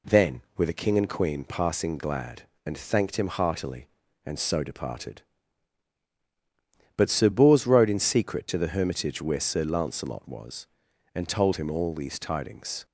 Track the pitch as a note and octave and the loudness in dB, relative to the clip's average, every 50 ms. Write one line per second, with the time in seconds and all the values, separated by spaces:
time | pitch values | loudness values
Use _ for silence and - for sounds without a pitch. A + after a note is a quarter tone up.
0 | _ - G#2 G#2 G2 D#2 B1+ B1 _ _ _ - F2 D#2 E2 - - A2 G#2 G#2 | _ 6 6 6 6 6 -2 -8 _ _ _ -2 -2 -2 -2 -2 -2 2 2 2
1 | G2+ - - - F#2+ D#2 D2 C#2+ C#2 _ - - F2 E2+ E2 - - E2+ D#2+ C#2 | 0 0 -2 -2 0 0 0 -4 -8 _ -4 -2 -2 -2 -2 -2 -4 -4 -4 -4
2 | - D2+ D2 C2+ C#2 A#1+ A#1 - - _ _ _ _ D2+ D#2 - - - - G#2 | -4 -4 -4 -4 -6 -10 -14 -18 -20 _ _ _ _ -10 -10 -10 -4 0 2 2
3 | G2+ F#2+ - - G2+ F#2 - - F#2 E2+ E2 - - C2+ B1+ B1 B1 _ _ _ | 2 2 -2 -4 -4 -4 -2 0 0 0 0 -4 -8 -10 -10 -10 -16 _ _ _
4 | _ _ _ _ _ - D2+ C#2+ - - F2 D#2 C#2+ C2+ - - C#2+ B1+ A#1+ A#1 | _ _ _ _ _ -10 -8 -6 -4 -2 -2 -2 -2 -4 -8 -8 -8 -8 -8 -10
5 | - A#1+ - - _ _ _ _ _ _ _ _ _ _ _ _ _ _ _ _ | -12 -14 -14 -16 _ _ _ _ _ _ _ _ _ _ _ _ _ _ _ _
6 | _ _ _ _ _ _ _ _ _ _ _ _ _ _ _ _ _ _ _ - | _ _ _ _ _ _ _ _ _ _ _ _ _ _ _ _ _ _ _ 0
7 | G2+ - - - A#2 G#2 F#2 G#2+ C#3 D3 D3+ C3 - A#2+ B2+ B2 A2+ G#2+ G2+ G2 | 0 2 4 4 4 4 6 8 8 8 8 6 6 6 6 6 6 6 2 0
8 | - - - A#2+ - - - D2 - - - E2+ E2+ D#2+ D#2 G2 F#2 F2+ F2 - | -2 2 2 0 0 0 -6 -8 -6 -4 -2 -2 -2 0 0 0 0 0 -2 -2
9 | - D2+ C2+ - D2 D#2 D2+ C#2 - - - E2 D#2+ D#2 E2 E2+ E2 C2 - - | -4 -4 -6 -4 -4 -2 -2 -2 -2 -2 -2 -2 -2 0 -2 -2 -2 -4 -6 -8
10 | - C2 A1+ G1+ _ - B1+ A1 A1 A#1+ - - - _ _ _ _ _ _ _ | -8 -8 -8 -10 _ -12 -14 -12 -12 -14 -16 -16 -18 _ _ _ _ _ _ _
11 | _ _ _ E2+ F2+ - - G#2+ G2 G2 F#2 - D2+ D2+ D2+ E2 F2 E2+ D#2+ D#2 | _ _ _ -8 -6 -4 2 2 4 4 4 0 -2 -4 -2 -2 -2 -2 -4 -6
12 | C#2 C2+ - - - - E2 D2 C2 - - - - - - - - _ | -8 -8 -8 -10 -6 -4 -4 -4 -4 -8 -14 -14 -12 -12 -12 -12 -12 _